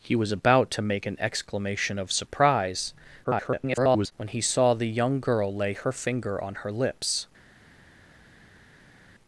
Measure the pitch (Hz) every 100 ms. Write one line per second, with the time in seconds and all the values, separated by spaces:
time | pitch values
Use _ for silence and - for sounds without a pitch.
0 | - 120 107 101 123 131 110 - 107 101
1 | 104 95 110 - - 104 101 101 - 101
2 | 92 - - - 143 127 92 92 - -
3 | - - - 117 - 127 135 123 131 120
4 | 98 - 107 120 - - 123 113 117 110
5 | 123 139 123 113 98 101 101 98 131 -
6 | - 123 107 98 98 101 107 107 127 -
7 | - - - - - - - - - -
8 | - - - - - - - - - -
9 | - -